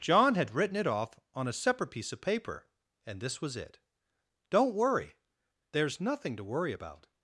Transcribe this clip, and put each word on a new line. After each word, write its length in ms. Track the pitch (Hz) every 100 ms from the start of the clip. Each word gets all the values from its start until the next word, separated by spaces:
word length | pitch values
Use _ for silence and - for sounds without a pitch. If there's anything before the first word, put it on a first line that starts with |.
John 320 | - 185 269
had 220 | 196 113
written 200 | 120 -
it 120 | 202 175
off 320 | 104 113 - _
on 120 | 131 127
a 60 |
separate 380 | - 254 247 156
piece 200 | 120 -
of 100 | 117
paper, 460 | - 226 - 73 _ _ _ _
and 160 | - 98
this 180 | 123 -
was 160 | 151
it: 220 | 117 78 - _ _ _ _ _ _ _
Don't 240 | 196 262
worry: 420 | 202 247 208 78 _ _ _ _ _ _
there's 280 | 147 151 -
nothing 340 | 202 285 156 107
to 60 |
worry 300 | 101 135 170
about. 340 | 104 85 71 _ _